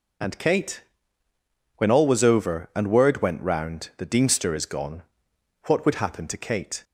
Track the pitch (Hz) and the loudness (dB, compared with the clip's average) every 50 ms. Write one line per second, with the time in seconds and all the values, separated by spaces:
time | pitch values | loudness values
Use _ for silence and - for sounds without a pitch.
0 | _ _ _ _ 104 98 - _ - 160 180 202 - - - - _ _ _ _ | _ _ _ _ -8 -8 -8 _ 0 0 0 0 -2 -6 -14 -14 _ _ _ _
1 | _ _ _ _ _ _ _ _ _ _ _ _ _ _ _ _ 110 104 117 143 | _ _ _ _ _ _ _ _ _ _ _ _ _ _ _ _ 2 4 4 4
2 | 160 139 131 110 123 117 117 110 - 90 85 82 85 _ _ 104 107 98 104 120 | 6 4 4 4 4 4 4 4 2 -2 -6 -6 -8 _ _ -4 -2 2 4 6
3 | 131 143 135 - - 92 82 - - 90 85 80 78 82 82 82 - - _ - | 6 4 2 0 -2 -2 -2 -4 -4 -2 -2 -2 -4 -6 -8 -12 -14 -18 _ -12
4 | 92 78 113 120 131 127 - - - 90 80 78 - _ - 69 73 71 80 87 | -6 0 2 2 2 2 0 -2 -2 -4 -4 -4 -6 _ -8 -8 -8 -8 -10 -14
5 | - _ _ _ _ _ _ _ _ _ _ _ _ - 156 - - 151 143 - | -18 _ _ _ _ _ _ _ _ _ _ _ _ -2 -2 2 2 -2 0 0
6 | 110 90 - - 82 76 - - - - 120 98 80 _ - - _ _ | -4 -4 -4 -8 -10 -10 -10 -12 -6 -4 -4 -4 -4 _ -12 -14 _ _